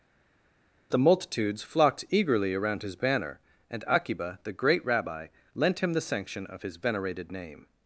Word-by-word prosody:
The 130 - +3
multitudes 120 - +3
flocked 150 -4 +3
eagerly 110 - +2
around 105 +1 -2
his 100 -4 -8
banner, 130 - -1 0.3
and - - -8
Akiba, 90 +2 0
the - - -7
great - - +3
rabbi, 80 0 -1 0.3
lent 175 +8 +1
him 185 - +2
the 160 -1 +1
sanction 100 -4 -5
of 95 - -14
his 90 -4 -8
venerated 95 -4 -3
name. 90 -5 -12
105 Hz, 155 wpm, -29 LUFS, 95-135 Hz, 0.3 s, The